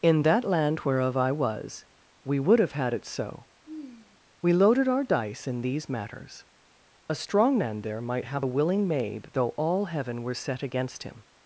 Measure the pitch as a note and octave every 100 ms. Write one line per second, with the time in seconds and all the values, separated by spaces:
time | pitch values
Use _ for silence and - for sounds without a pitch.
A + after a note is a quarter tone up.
0 | E3 D#3+ D3+ G3+ E3+ E3+ D3+ D#3+ C#3+ C3
1 | C3 B2+ B2+ D3+ B2 G#2+ - - - _
2 | _ _ C3+ C#3 C#3 A#3 F3 D3 B2+ A#2
3 | - - A2 - - _ - D#4 C4+ A#3
4 | - _ _ _ E3+ F3 G3 A#3+ C4 B3+
5 | C4+ C#3+ G#2+ G#2 - B2 B2 C#3+ - B2
6 | G#2 - - - - _ _ _ _ _
7 | - D#3 - G3+ B3 C4 B2 G#2+ G#2+ A2
8 | A#2+ B2 B2 C#3 C3 B2+ D#3 G3 G3 D3
9 | G#2 G#2+ - C3+ B2 - D#3 F#3 F#3+ E3
10 | B2 A#2+ A#2+ B2 - B2+ C3+ B2+ B2+ -
11 | - A2+ - _